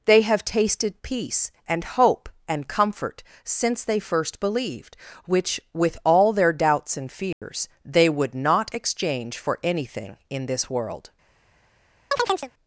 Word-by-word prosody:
They 215 0 +9
have 215 -2 +2
tasted 215 -2 0
peace, 255 -3 -2 0.2
and 165 0 -1
hope, 250 +4 +3 0.2
and 150 -4 -4
comfort, 210 0 -1 0.2
since 240 0 0
they 215 -1 0
first 165 -6 -2
believed, 240 - -4 0.3
which, 185 0 +1
with 165 0 0
all 190 +7 +7
their 185 -5 +5
doubts 155 -2 +1
and 135 -2 -8
fears, 190 -4 -6 0.2
they 165 +4 +6
would 140 -5 -1
not 155 - +2
exchange 130 - -2
for - - -3
anything 145 - -4
in 135 -1 -6
this 130 -1 -1
world. 120 -4 -6
170 Hz, 135 wpm, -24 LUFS, 145-215 Hz, 0.3 s, They